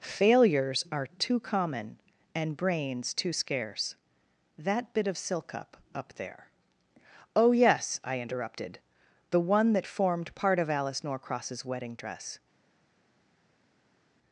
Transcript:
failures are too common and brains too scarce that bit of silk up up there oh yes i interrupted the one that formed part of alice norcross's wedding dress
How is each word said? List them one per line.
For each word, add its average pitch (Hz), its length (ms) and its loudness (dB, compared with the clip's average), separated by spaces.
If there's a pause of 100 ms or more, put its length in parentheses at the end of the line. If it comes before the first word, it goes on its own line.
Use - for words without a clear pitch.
failures 190 880 4
are 143 140 -4
too - 340 -2
common 139 600 -4 (340)
and 160 220 -2
brains 139 580 -2
too 170 200 -2
scarce - 640 -4 (600)
that 208 380 -4
bit 208 140 2
of 180 100 -4
silk - 380 -6
up - 240 -10 (160)
up - 220 -10
there - 340 -12 (880)
oh 233 160 6
yes 233 520 4
i 127 160 -4
interrupted 117 580 -8 (520)
the 175 100 6
one 208 320 4
that 196 140 2
formed 175 480 -2
part 190 240 2
of 165 100 0
alice 139 340 -2
norcross's 131 640 -6
wedding 127 300 -6
dress - 460 -12 (1900)